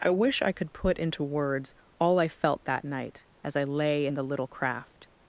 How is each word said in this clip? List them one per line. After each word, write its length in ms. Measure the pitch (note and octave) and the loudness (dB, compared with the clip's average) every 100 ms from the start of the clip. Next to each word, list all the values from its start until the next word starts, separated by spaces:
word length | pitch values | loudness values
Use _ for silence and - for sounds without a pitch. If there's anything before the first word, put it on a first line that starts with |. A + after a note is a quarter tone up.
I 80 | - | 2
wish 320 | F#3 B3 - | 4 2 2
I 100 | G3 | -2
could 220 | - E3 | -2 -6
put 240 | - F#3 - | -2 0 0
into 260 | E3 - | -2 -2
words 520 | C#3+ D3 C#3+ C3+ C3+ - _ _ | -2 0 0 -2 -6 -18 _ _
all 180 | E3+ F3+ | 4 4
I 100 | E3 | 2
felt 380 | - D#3 C#3 | 2 0 0
that 180 | - C3 | -2 -2
night 420 | C#3+ C3+ A#2 - - _ | -2 -6 -6 -12 -20 _
as 120 | D3 | -4
I 80 | C#3+ | -2
lay 440 | C#3 C#3+ D3+ D3 C#3+ | -2 0 2 2 0
in 80 | |
the 80 | C#3 | -2
little 260 | C3+ C#3 C3 | -2 -4 -6
craft. 600 | - C3+ A#2+ - - - _ | -4 -4 -4 -10 -20 -20 _